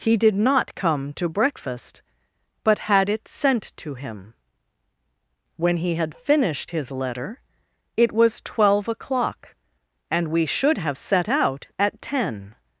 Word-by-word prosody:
He 225 0 +3
did 220 0 +5
not 255 +7 +2
come 145 -5 -1
to 175 +2 -2
breakfast, 160 - -2 0.6
but 215 -1 +4
had 195 -1 +5
it 215 +1 -2
sent 265 -7 0
to 150 - -7
him. 115 -6 -11 1.2
When 175 +1 +2
he 175 +1 -1
had 160 -2 -3
finished 250 - +1
his 150 -6 -4
letter, 130 - -5 0.6
it 235 0 +4
was 230 0 +4
twelve 205 -2 +2
o'clock, 240 +2 -3 0.5
and 170 +1 0
we 165 +1 +1
should 290 - +2
have 145 -5 -2
set 185 - +1
out 140 - +1
at 200 +1 0
ten. 115 - -3
180 Hz, 140 wpm, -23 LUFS, 145-225 Hz, 1.2 s, did